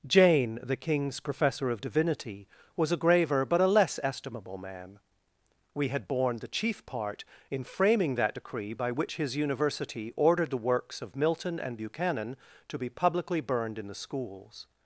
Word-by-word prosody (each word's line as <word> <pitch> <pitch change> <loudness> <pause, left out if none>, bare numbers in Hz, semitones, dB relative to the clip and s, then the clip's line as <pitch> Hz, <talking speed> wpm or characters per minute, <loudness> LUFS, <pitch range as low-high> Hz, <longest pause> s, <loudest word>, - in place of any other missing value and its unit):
Jane, 140 -8 +7
the 130 +1 -2
King's 140 -4 -1
Professor 140 -2 0
of 120 -3 -2
Divinity, 125 - -2 0.3
was 165 -1 +1
a 175 - +2
graver 165 -5 +4
but 170 +4 +3
a 185 - +7
less 200 -1 +5
estimable 115 -7 -5
man. 95 +1 -12 0.8
We 145 -2 0
had 140 +1 -4
borne 130 -3 0
the - - -10
chief 225 -1 -2
part 105 -1 -5 0.3
in 135 -2 -5
framing 190 - +3
that 110 -3 +1
decree 105 +2 -7
by 125 0 -2
which 140 +5 -3
his 145 -6 -2
University 145 -5 -2
ordered 165 +1 +4
the 130 - 0
works 125 +1 -1
of - - -11
Milton 165 +4 0
and 125 -5 -6
Buchanan 115 +1 -3 0.3
to - - -5
be 125 -1 -6
publicly 175 -1 +1
burned 115 -6 -2
in 105 - -9
the 100 - -11
Schools. 105 -8 -9
135 Hz, 170 wpm, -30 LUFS, 115-165 Hz, 0.8 s, Jane